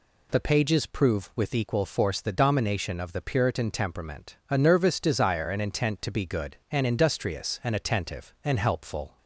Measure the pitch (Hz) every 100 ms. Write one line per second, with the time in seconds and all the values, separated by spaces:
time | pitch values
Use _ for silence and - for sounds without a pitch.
0 | _ _ _ 131 - 151 143 160 - -
1 | 135 104 - - 101 117 107 107 98 -
2 | 101 - - 95 139 143 107 101 - 87
3 | 87 92 - 131 127 123 113 - 98 87
4 | 82 67 - - _ 139 147 180 180 -
5 | 165 127 104 85 80 101 104 - 117 104
6 | - 104 90 85 73 - _ 143 127 120
7 | 147 - 101 73 - - 120 107 - 110
8 | 85 71 - _ 147 123 95 82 - 78
9 | 71 _